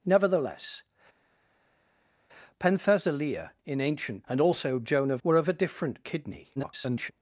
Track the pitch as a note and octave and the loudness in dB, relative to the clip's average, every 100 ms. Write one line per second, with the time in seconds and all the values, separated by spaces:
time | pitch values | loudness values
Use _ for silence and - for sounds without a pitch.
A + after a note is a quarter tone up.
0 | F#3 F#3+ F#3+ F3+ B2 - - - _ _ | 4 4 4 2 0 -6 -14 -14 _ _
1 | _ _ _ _ _ _ _ _ _ _ | _ _ _ _ _ _ _ _ _ _
2 | _ _ _ - - _ F3+ F#3+ - G3+ | _ _ _ -20 -20 _ 2 2 2 2
3 | F3 C#3+ D3 A#2 D#3+ _ - C3+ C#3 D3 | 2 -2 -4 -6 -10 _ -6 -2 -2 -2
4 | - G2 - C3 E3 E3 C#3 B2+ A#2 C#3+ | -6 -10 -4 2 2 2 -2 -2 0 0
5 | C#3 B2+ E3+ E3 D#3 E3+ F3+ - D#3 - | 2 0 4 4 2 -2 -4 -2 -6 -6
6 | - E3 G#2 F#2+ - C3+ - - C3 A#2+ | -8 -8 -8 -14 -10 -8 -6 -6 -4 -4
7 | - _ | -6 _